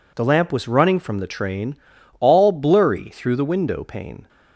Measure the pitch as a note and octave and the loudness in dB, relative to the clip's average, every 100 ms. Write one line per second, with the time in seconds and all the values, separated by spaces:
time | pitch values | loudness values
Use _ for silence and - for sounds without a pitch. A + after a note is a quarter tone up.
0 | _ - A#2+ D3+ F3 B2+ - B2 F3 F#3 | _ -4 2 2 2 -4 0 2 2 0
1 | - G2+ F#2 - G2 F#2+ A#2 C#3+ _ _ | -4 -8 -8 -6 -6 -4 -8 -10 _ _
2 | _ _ B2 E3+ G#3 E3 C#3+ G3+ F3 G2+ | _ _ 4 6 4 2 2 4 4 0
3 | G2 - B2+ B2 C#3+ F#3 D#3 - - G2 | -8 -8 -4 -2 -2 -2 -2 -4 -8 -12
4 | F#2+ A#1 - _ _ | -12 -14 -18 _ _